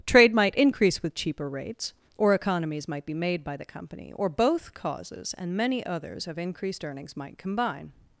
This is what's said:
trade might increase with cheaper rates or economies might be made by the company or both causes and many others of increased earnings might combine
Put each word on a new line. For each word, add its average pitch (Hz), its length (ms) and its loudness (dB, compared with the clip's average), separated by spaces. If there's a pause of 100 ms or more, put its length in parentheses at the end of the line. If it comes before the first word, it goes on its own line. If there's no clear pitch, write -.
trade 233 280 8
might 202 220 4
increase 240 480 4
with 160 100 -4
cheaper 147 340 -6
rates 135 460 -8 (240)
or 208 160 6
economies 165 540 0
might 147 180 -6
be 156 80 -6
made 175 300 -2
by 143 120 -8
the 135 100 -12
company - 500 -14
or 196 140 0
both 247 440 2
causes - 640 -8
and 180 180 -6
many 240 300 0
others 160 420 -8
of 160 100 -8
increased 180 460 -6
earnings 143 320 -12
might 139 220 -12
combine 190 540 -6 (280)